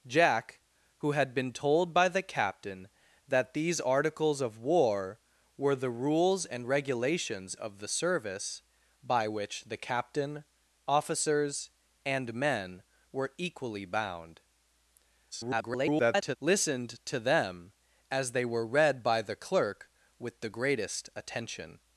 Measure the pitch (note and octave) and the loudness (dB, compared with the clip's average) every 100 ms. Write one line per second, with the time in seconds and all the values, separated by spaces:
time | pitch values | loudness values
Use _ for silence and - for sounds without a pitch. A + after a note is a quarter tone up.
0 | B2 C#3 E3 A2+ - - _ _ _ _ | 2 4 4 4 -2 -20 _ _ _ _
1 | D3+ D3 C3+ B2+ B2+ - C#3+ D#3 F3+ E3 | 0 2 0 0 -2 -2 2 2 4 4
2 | F#3 F#3 F#3 - G2+ - G2+ F#2+ F#2+ _ | 4 2 -2 0 0 -2 -10 -10 -14 _
3 | _ _ - C3 B2+ D3+ E3 D#3 B2+ C3+ | _ _ 0 2 2 -2 -2 0 2 2
4 | D#3 - D#3 C#3 B2 A2 A#2+ F3 B2 G2+ | 2 2 0 2 -2 -2 2 4 4 2
5 | F#2+ G#2+ _ _ _ - C#3 C3+ B2+ A#2 | -4 -10 _ _ _ -2 0 2 -2 -2
6 | C#3 D#3 F3+ F#3+ - B2 A#2+ C#3+ C#3 A#2+ | 0 4 4 2 -4 -8 0 -2 0 -2
7 | B2+ E3+ - G2+ F#2 - - G2 G2+ - | 0 -2 -4 -8 -8 -10 -10 -10 -6 -2
8 | E3+ F3 A2 F#2+ - - _ _ _ _ | 0 -2 -4 -8 -8 -12 _ _ _ _
9 | B2+ B2 G#2+ G#2+ G2+ - A2 A2 - B2 | 0 0 0 -4 -6 -8 -10 -12 -4 -4
10 | - D3 C#3+ D3 - _ _ _ - D3 | -2 -4 -4 -8 -16 _ _ _ 0 2
11 | - D#3+ D3+ D3 D3 C#3 - _ _ _ | 2 -2 2 2 0 -4 -10 _ _ _
12 | C#3 C3+ A#2+ A2+ D3 A#2 F#2 F2+ _ _ | -4 -2 -2 -2 0 0 -4 -12 _ _
13 | _ C3 C3+ - F3 - B2 G2+ F#2+ G#2+ | _ -6 -6 -4 -8 -6 -8 -6 -4 -2
14 | G#2 F2 E2 E2 _ _ _ _ _ _ | -2 -8 -14 -20 _ _ _ _ _ _
15 | _ _ _ - A#2 A#2 A2 B2 C#3 D3+ | _ _ _ -10 -2 -2 -2 0 2 6
16 | A#2 - - C3 D3 G3 - B2+ A#2+ A#2+ | 6 4 0 -2 2 2 2 0 -4 -10
17 | - C3 A2+ D#3+ G#2 F2+ F2 _ _ _ | -6 -2 2 2 2 -6 -16 _ _ _
18 | _ C3+ C3 B2 B2 A#2 A2+ C#3 D#3 C3 | _ -2 0 0 0 -2 2 4 4 4
19 | A#2 A2+ G#2+ G#2 - F#3 A2 G2 - _ | 2 2 0 -8 0 2 2 -2 -16 _
20 | _ _ A#2+ - A2+ G#2+ C3 C3 F#2 - | _ _ -10 -6 -8 -2 0 2 0 -6
21 | - - - B2 A#2 - D#2+ - _ | -10 -14 -8 -8 -8 -10 -12 -18 _